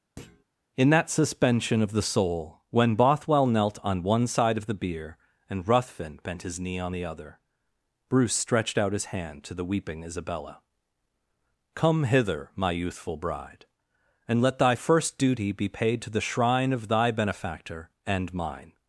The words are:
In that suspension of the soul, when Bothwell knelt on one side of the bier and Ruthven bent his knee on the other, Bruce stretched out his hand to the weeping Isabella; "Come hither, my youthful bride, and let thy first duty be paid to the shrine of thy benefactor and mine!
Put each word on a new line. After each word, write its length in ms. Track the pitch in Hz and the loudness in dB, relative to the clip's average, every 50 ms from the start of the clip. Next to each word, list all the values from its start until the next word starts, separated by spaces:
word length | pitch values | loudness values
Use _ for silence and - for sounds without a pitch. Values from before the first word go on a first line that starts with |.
| _ _ _ - - - - _ _ _ _ _ _ _ _ | _ _ _ -20 -20 -20 -20 _ _ _ _ _ _ _ _
In 140 | - 131 139 | 4 6 6
that 200 | 160 165 160 - | 6 6 4 2
suspension 720 | - - 151 - - _ 143 127 120 117 - - 123 110 | 0 0 0 0 2 _ 2 4 4 2 2 2 2 2
of 100 | 110 101 | 2 2
the 100 | 101 107 | 0 -2
soul, 600 | 95 - - 117 98 87 87 82 78 - - _ _ _ | -2 0 0 0 0 0 -2 -4 -6 -10 -16 _ _ _
when 240 | - 117 120 117 110 | 2 4 4 4 6
Bothwell 500 | 107 123 135 147 147 - - 151 143 135 | 6 6 4 4 2 0 2 2 4 4
knelt 320 | 127 113 110 104 104 - - - | 4 4 2 2 0 -2 -4 -4
on 180 | 101 95 92 | -2 -2 0
one 240 | 85 95 110 117 120 | 2 2 2 2 2
side 320 | 117 - - 117 113 113 | 0 0 2 2 2 0
of 80 | 110 104 | -2 -4
the 80 | - 107 | -6 -6
bier 440 | 87 101 92 82 80 80 78 78 _ _ _ _ _ _ | -4 -4 -6 -4 -6 -8 -12 -14 _ _ _ _ _ _
and 200 | _ 98 95 85 | _ -8 -4 2
Ruthven 500 | 98 120 123 120 - - - 85 76 76 - _ | 4 2 2 2 -2 -10 -12 -12 -12 -12 -12 _
bent 180 | 87 87 87 | -10 -8 -6
his 160 | - 92 85 | -8 -8 -6
knee 220 | 90 92 90 92 90 | -6 -6 -6 -4 -4
on 140 | 90 90 | -4 -4
the 120 | 90 90 87 | -4 -4 -6
other, 360 | 85 80 78 78 76 - _ _ _ _ _ _ _ _ _ _ _ _ _ _ | -8 -8 -10 -14 -18 -20 _ _ _ _ _ _ _ _ _ _ _ _ _ _
Bruce 260 | _ 123 131 123 107 - | _ 4 4 4 4 0
stretched 440 | - - - 127 113 107 - - | -4 -2 0 0 0 0 0 0
out 160 | 117 104 98 101 | 0 0 0 -2
his 120 | 101 - | -4 -6
hand 380 | - - 98 85 78 76 73 - | -6 -6 -6 -6 -8 -12 -16 -14
to 100 | - - | -12 -8
the 120 | 87 90 | -8 -4
weeping 360 | 87 101 98 - - 80 80 | -2 -2 -4 -4 -6 -12 -10
Isabella; 600 | 82 82 85 92 80 - 85 80 73 76 76 - _ _ _ _ _ _ _ _ _ _ _ _ _ _ _ _ _ _ _ _ _ _ _ | -10 -10 -10 -10 -8 -6 -8 -8 -8 -12 -16 -20 _ _ _ _ _ _ _ _ _ _ _ _ _ _ _ _ _ _ _ _ _ _ _
"Come 300 | - - 165 160 160 147 | 0 2 2 2 2 2
hither, 480 | 107 127 131 120 95 82 71 69 - _ | 2 2 2 2 2 -2 -4 -6 -12 _
my 160 | 92 95 90 | -2 -2 -2
youthful 460 | 87 87 87 87 - - - 92 82 | 0 -2 -4 -6 -8 -8 -10 -10 -10
bride, 480 | 76 87 82 76 71 69 69 - _ - _ _ _ _ _ _ _ _ _ _ _ _ - | -6 -6 -6 -6 -6 -10 -16 -20 _ -20 _ _ _ _ _ _ _ _ _ _ _ _ 0
and 120 | 117 120 | 2 2
let 180 | 120 131 131 - | 2 2 2 2
thy 160 | 135 127 123 | 2 2 2
first 440 | - - - 165 165 156 - _ | 2 2 2 2 4 2 -2 _
duty 340 | - 139 131 131 117 101 101 | 0 2 2 2 0 -2 -4
be 160 | 98 - 101 | -2 -2 -4
paid 360 | 98 - - 117 113 120 117 - | -4 -2 0 0 0 0 -2 -6
to 80 | 107 | -4
the 100 | 110 107 | -4 -4
shrine 500 | - - - 131 117 120 123 127 131 131 | -4 -2 0 0 2 2 2 2 2 0
of 160 | 131 123 104 | -2 -2 -2
thy 220 | 101 113 110 117 120 | 0 0 2 2 2
benefactor 800 | 117 113 110 101 92 - - 98 78 - _ - 85 80 82 _ _ _ _ | 0 0 -2 -2 -2 -4 -6 -8 -8 -8 _ -12 -12 -12 -14 _ _ _ _
and 260 | 101 98 92 92 87 | -2 -2 -2 -2 -4
mine! 420 | 90 90 85 78 69 67 71 82 _ _ _ | -4 -6 -6 -6 -6 -10 -16 -20 _ _ _